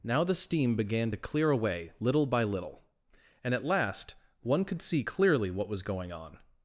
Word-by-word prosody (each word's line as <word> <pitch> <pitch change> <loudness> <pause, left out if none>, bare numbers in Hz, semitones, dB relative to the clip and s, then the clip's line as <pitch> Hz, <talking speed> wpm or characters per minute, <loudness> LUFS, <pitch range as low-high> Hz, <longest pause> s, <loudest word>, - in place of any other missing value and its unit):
Now 125 +8 +2
the 190 +2 +1
steam 165 -9 +2
began 115 +1 0
to 105 - -4
clear 155 0 +1
away 95 - -1
little 130 +7 +3
by 120 -4 +2
little, 95 -3 -5 0.6
and - - -1
at - - -1
last - - 0 0.3
one 140 +10 +2
could 195 -3 -5
see 155 -6 +2
clearly 145 - +3
what 105 +3 -4
was 100 -3 -3
going 95 -3 -6
on. 80 -2 -13
115 Hz, 190 wpm, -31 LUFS, 100-150 Hz, 0.6 s, little